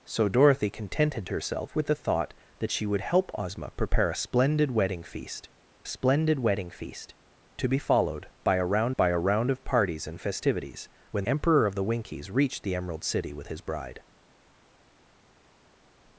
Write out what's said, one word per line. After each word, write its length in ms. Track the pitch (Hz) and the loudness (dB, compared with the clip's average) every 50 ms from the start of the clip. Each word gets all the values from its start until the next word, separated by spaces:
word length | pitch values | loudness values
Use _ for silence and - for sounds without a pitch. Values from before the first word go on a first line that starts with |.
| _ | _
So 220 | - - - 110 | -8 -2 0 0
Dorothy 440 | 101 98 123 143 147 135 - 107 101 | 2 4 6 6 6 6 4 0 -4
contented 580 | - - 107 95 - - 151 151 - 113 95 - | -2 -6 -8 -6 0 0 0 0 0 -6 -6 -4
herself 460 | 101 82 - - - - - - - | -4 -4 -4 -4 -4 -4 -4 -4 -4
with 100 | 151 151 | -4 0
the 100 | - 151 | 0 -2
thought 380 | - - - 90 82 78 - - - - _ _ | 0 0 0 0 0 0 -4 -8 -20 -20 _ _
that 140 | _ 113 107 | _ -4 -4
she 160 | - - 107 | -2 -2 0
would 140 | 101 101 95 | 0 0 0
help 300 | 92 - 175 185 190 - - | 0 2 2 2 2 0 -6
Ozma 360 | - 101 87 - - 73 - - | -6 -6 -6 -6 -8 -10 -10 -2
prepare 340 | - 113 - - - 101 85 | -2 2 4 6 4 6 2
a 60 | 82 | 0
splendid 560 | - - - - 120 131 143 156 151 151 135 | -4 -6 0 2 2 4 4 4 2 0 2
wedding 320 | 123 110 98 95 95 85 82 | 2 2 2 2 0 -6 -10
feast 460 | - - - - - - - - - _ _ _ _ _ _ _ | -10 -10 -10 -10 -10 -12 -14 -16 -20 _ _ _ _ _ _ _
splendid 540 | - - - - 127 135 151 160 156 156 139 | -14 -8 0 2 2 4 4 4 2 2 2
wedding 300 | 120 110 101 104 92 87 | 2 2 2 0 -2 -8
feast, 440 | - - - 69 - - - - - _ _ _ _ _ _ _ _ | -10 -10 -10 -10 -10 -14 -16 -18 -20 _ _ _ _ _ _ _ _
to 120 | - - 120 | -4 0 0
be 100 | 131 139 | 0 0
followed 520 | - - 131 113 95 80 78 76 - - _ _ _ | 2 4 4 4 4 2 -2 -6 -10 -14 _ _ _
by 120 | 104 92 | 2 2
a 100 | 92 92 | 2 2
round 300 | 90 98 107 113 127 131 | 2 2 2 0 0 2
by 120 | - 95 90 | 2 2 2
a 100 | 87 85 | 2 2
round 320 | 85 95 101 107 120 127 | 2 2 2 2 2 0
of 140 | 135 - _ | -2 -2 _
parties 420 | - - 120 104 90 82 78 - | 0 2 2 2 2 -2 -6 -8
and 140 | 87 82 82 | -10 -10 -6
festivities 680 | - 101 98 - - 143 113 90 73 69 64 - - - _ _ _ _ | -6 -6 -6 -2 -2 0 0 0 -4 -8 -12 -14 -16 -18 _ _ _ _
when 140 | - 104 95 | -4 -4 -2
Emperor 400 | 104 131 151 - 170 160 143 117 | -2 -2 0 2 4 4 4 4
of 80 | 104 98 | 2 0
the 80 | 98 | 0
Winkies 480 | 98 104 117 117 110 - - 69 78 87 | -2 -2 -2 -4 -4 -8 -10 -10 -10 -2
reached 320 | 95 127 147 131 - - | 0 0 0 0 -2 -6
the 120 | - 101 90 | -4 -4 -4
Emerald 280 | 90 90 90 82 80 | -2 -2 -4 -6 -6
City 300 | - - - 101 82 76 | -6 -4 -4 -2 -4 -4
with 160 | 71 73 69 - | -8 -10 -8 -10
his 120 | 82 78 | -10 -8
bride. 420 | - - 80 76 69 64 62 - _ _ _ _ _ _ _ _ _ _ _ _ _ _ _ _ _ _ _ _ _ _ _ _ _ _ _ _ _ _ _ _ _ _ _ _ _ _ _ _ _ - _ | -6 -6 -6 -6 -6 -10 -12 -16 _ _ _ _ _ _ _ _ _ _ _ _ _ _ _ _ _ _ _ _ _ _ _ _ _ _ _ _ _ _ _ _ _ _ _ _ _ _ _ _ _ -20 _